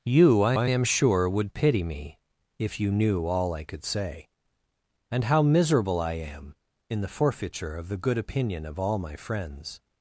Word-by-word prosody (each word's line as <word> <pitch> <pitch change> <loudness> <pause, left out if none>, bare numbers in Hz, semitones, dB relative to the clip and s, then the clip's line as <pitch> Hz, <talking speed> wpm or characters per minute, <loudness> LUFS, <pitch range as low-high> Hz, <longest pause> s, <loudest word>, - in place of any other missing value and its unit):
You, 125 -3 +7
I 115 +5 +3
I 125 -1 +2
am 125 0 +2
sure, 95 -8 +3
would 100 +1 -2
pity 145 - +2
me, 75 -3 -9 0.4
if 105 -1 -4
you 100 -1 0
knew 100 -5 +1
all 90 0 -1
I 80 -1 -8
could - - -12
say, - - -5 0.8
and 125 +1 -1
how 155 +6 +4
miserable 145 - +3
I 80 0 -3
am 75 -2 -11 0.4
in 110 -2 -3
the 100 - -4
forfeiture 100 - -3
of 85 +1 -10
the 100 - -5
good 120 +5 -1
opinion 110 - -4
of 75 +2 -12
all 100 +3 -1
my 80 -6 -8
friends. 80 - -8
100 Hz, 185 wpm, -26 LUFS, 85-120 Hz, 0.8 s, You